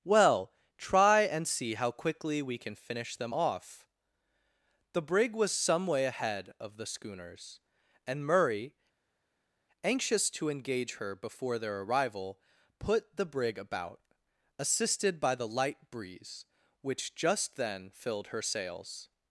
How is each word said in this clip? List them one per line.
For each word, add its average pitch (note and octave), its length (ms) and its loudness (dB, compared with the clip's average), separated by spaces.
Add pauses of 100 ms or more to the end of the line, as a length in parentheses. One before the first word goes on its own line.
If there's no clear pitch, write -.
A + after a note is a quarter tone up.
"Well, E3+ 480 6 (280)
try G3+ 420 6
and D#3+ 260 0
see A2+ 280 -2
how A#2+ 160 0
quickly D3+ 500 -2
we B2+ 160 -4
can G#2+ 160 -8
finish A#2 440 -8
them A#2+ 180 -6
off." C#3 560 -2 (1040)
The F3 100 0
brig G3+ 320 2
was G#3+ 160 2
some F3+ 380 2
way C3+ 160 2
ahead A2 560 -4
of G#2+ 160 -12
the G#2+ 100 -8
schooners, F#2 720 -12 (480)
and C#3+ 180 -4
Murray, C#3+ 520 2 (1080)
anxious A3+ 460 2
to D3+ 220 -2
engage B2+ 460 -2
her G2+ 180 -6
before A#2 420 -4
their G#2 240 -4
arrival, G2+ 580 -2 (380)
put - 380 -2
the G3+ 100 -2
brig B2+ 320 -2
about, F#2+ 460 -8 (560)
assisted G3 600 0
by C3+ 140 2
the B2 140 -4
light C3 420 -2
breeze, - 560 -12 (360)
which - 340 -4
just - 400 0
then G2 340 -4
filled G#2 380 -6
her A2+ 160 -6
sails. F2+ 680 -6 (220)